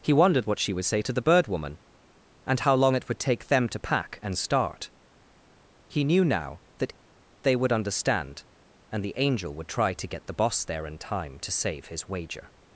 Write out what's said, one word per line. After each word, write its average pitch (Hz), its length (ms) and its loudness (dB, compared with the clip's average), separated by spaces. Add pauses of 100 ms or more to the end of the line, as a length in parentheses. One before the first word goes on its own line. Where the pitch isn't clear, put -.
He 151 120 2
wondered 147 340 6
what 104 120 0
she - 140 -2
would 92 120 -2
say 107 180 0
to 127 100 -4
the 123 80 0
Bird 170 260 4
Woman, 78 300 -4 (680)
and 131 160 0
how 139 120 4
long 131 220 6
it 127 120 -4
would 117 120 -4
take - 280 0
them 127 220 2
to - 100 -6
pack - 420 -4
and 95 160 -4
start. - 520 -2 (1000)
He 147 160 0
knew 175 220 4
now 80 360 -2 (180)
that 131 140 -2 (500)
they 131 120 4
would 123 160 2
understand, 98 720 -2 (460)
and 104 140 -2
the 101 100 -6
Angel 113 380 0
would 80 140 -8
try 101 260 0
to - 140 -8
get - 180 -10
the 87 80 -8
Boss - 320 0
there 78 220 -4
in 78 100 -10
time 78 420 -6
to - 120 -10
save - 360 -4
his - 220 -10
wager. 90 420 -8 (240)